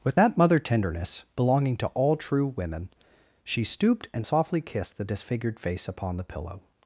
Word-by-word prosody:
With 130 - 0
that 220 +4 +6
mother 170 -1 +7
tenderness 95 - -2
belonging 130 0 +3
to - - -2
all 140 +4 +2
true 140 -2 0
women, 90 -7 -7 0.5
she 115 - -1
stooped 225 - +2
and 115 -2 -4
softly 160 - +1
kissed 105 - -6
the 105 - -4
disfigured 110 +2 -4
face 90 +1 -3
upon 95 -1 -6
the 90 - -6
pillow. - - -11
120 Hz, 175 wpm, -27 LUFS, 95-150 Hz, 0.5 s, mother